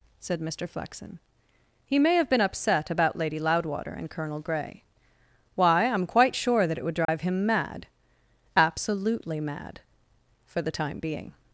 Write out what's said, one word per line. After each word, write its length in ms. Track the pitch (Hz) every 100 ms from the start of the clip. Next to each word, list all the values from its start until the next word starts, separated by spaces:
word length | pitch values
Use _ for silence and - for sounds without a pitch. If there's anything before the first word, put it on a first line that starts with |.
| _ _
said 220 | - 170
Mister 260 | 160 - 175
Flexen. 520 | 160 - - - 175 _ _ _ _ _ _
"He 140 | _ 277
may 160 | 302
have 140 | 349 294
been 120 | 247
upset 480 | 196 - - 165 -
about 260 | 175 160
Lady 240 | - 160 156
Loudwater 520 | 156 170 160 143 -
and 180 | - 160
Colonel 300 | - 156 151
Grey. 420 | 156 160 139 - _ _ _ _ _ _ _
Why, 320 | - 175 165
I'm 220 | 240 214 180
quite 260 | 226 254
sure 320 | - - 240
that 140 | 170 160
it 60 |
would 100 | 147
drive 260 | 165 160 160
him 240 | 185 185
mad 400 | 208 214 - - - _ _ _ _ _ _ -
absolutely 840 | 160 - - 202 202 226 - 156
mad 400 | 151 143 - - _ _ _ _ _ _ _
for 140 | 175
the 100 | 151
time 280 | - 151 -
being. 340 | 160 147 - - _